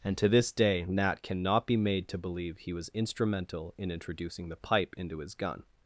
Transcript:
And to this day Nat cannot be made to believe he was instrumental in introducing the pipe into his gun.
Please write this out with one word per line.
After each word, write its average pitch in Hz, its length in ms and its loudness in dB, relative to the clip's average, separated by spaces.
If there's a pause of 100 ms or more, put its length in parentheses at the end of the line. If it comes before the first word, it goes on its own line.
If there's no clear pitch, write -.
And 98 140 -2
to 104 100 4
this 120 240 6
day 98 360 2
Nat 95 360 2
cannot 95 440 2
be 120 120 4
made 101 320 2
to - 80 -6
believe 87 420 -6
he 87 140 -6
was 85 200 -6
instrumental 98 840 -2
in 95 140 -4
introducing 85 580 -6
the 80 60 -8
pipe 101 420 0
into 82 220 -6
his 73 140 -8
gun. 82 300 -6 (220)